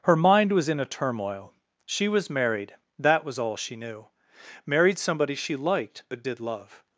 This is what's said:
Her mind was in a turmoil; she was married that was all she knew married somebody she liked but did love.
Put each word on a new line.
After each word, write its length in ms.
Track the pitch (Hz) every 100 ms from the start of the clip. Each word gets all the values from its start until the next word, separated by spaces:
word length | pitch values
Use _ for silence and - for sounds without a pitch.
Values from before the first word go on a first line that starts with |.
Her 120 | -
mind 360 | 165 180 208 208
was 160 | 196 147
in 120 | 147
a 60 |
turmoil; 680 | 131 - 139 117 101 98 95 _ _ _
she 220 | - - 202
was 220 | 208 -
married 440 | 139 120 107 101 - _ -
that 260 | 143 156
was 140 | 151 127
all 180 | 117
she 200 | 104 -
knew 320 | 113 117 110 - _ _ _ - -
married 320 | - 147 180 202
somebody 380 | - 156 143
she 200 | 139 -
liked 480 | 135 147 190 107 - _
but 140 | 123
did 180 | 127 113
love. 440 | 117 107 101 - _